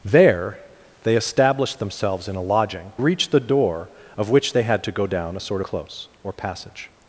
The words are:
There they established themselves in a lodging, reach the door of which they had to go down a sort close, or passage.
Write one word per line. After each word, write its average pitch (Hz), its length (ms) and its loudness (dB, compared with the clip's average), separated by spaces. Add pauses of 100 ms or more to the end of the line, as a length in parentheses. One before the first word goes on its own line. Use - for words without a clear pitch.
There 104 560 4 (440)
they 113 120 2
established 135 640 2
themselves 98 480 -4
in 98 80 -6
a 92 60 -6
lodging, 95 540 0
reach 165 340 0
the 147 100 4
door 113 500 0 (280)
of 104 120 -2
which 135 240 2
they 120 100 2
had 110 200 0
to 110 80 -6
go 101 160 -2
down 90 300 -4
a 95 40 -8
sort 95 240 -6
close, - 440 -10 (160)
or 98 80 -8
passage. - 580 -12 (180)